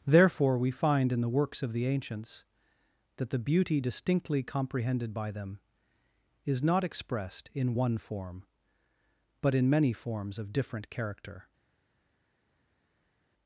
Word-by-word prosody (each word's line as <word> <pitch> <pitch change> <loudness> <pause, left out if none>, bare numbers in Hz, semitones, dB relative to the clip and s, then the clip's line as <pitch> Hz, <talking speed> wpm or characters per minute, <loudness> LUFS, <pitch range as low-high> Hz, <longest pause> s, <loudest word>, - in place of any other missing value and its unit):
Therefore 150 -4 +7
we 125 +1 +1
find 135 -1 +3
in 120 -1 +1
the 120 - 0
works 140 +4 0
of 130 -5 -3
the 120 +1 -1
ancients, 120 -5 -4 0.7
that 130 - -4
the 130 - -1
beauty 155 +5 +2
distinctly 145 +3 0
comprehended 130 -3 -2
by 110 -1 -4
them, 100 -1 -9 0.9
is 135 -2 0
not 180 +4 +3
expressed 110 - -6
in 125 -4 0
one 120 -1 +1
form, 95 -3 -9 1.0
but 140 -2 +3
in 130 0 +4
many 145 -3 +5
forms 105 -3 -6
of 105 -2 -8
different 115 -5 -3
character. 100 -4 -8
125 Hz, 130 wpm, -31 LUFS, 110-140 Hz, 1.0 s, Therefore